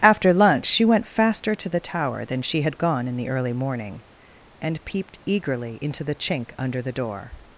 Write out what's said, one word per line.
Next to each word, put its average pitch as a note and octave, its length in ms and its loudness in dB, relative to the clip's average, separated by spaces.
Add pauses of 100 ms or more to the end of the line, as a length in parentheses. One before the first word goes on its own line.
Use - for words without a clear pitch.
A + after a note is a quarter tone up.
After G3+ 300 6
lunch F#3 320 6
she - 180 2
went A3+ 240 4
faster A3 460 0
to G3+ 160 -6
the F3 100 0
tower C3 460 -4
than B2+ 160 -4
she D3+ 220 0
had C#3+ 140 -2
gone C3+ 300 0
in B2 100 -4
the B2 120 -4
early B2+ 240 -2
morning, A#2+ 480 -4 (580)
and D#3+ 240 -6
peeped - 420 -6
eagerly B2 560 -2
into D3 220 -4
the D3 120 -2
chink C3 420 -4
under B2+ 240 -4
the B2 120 -6
door. A2+ 400 -6 (240)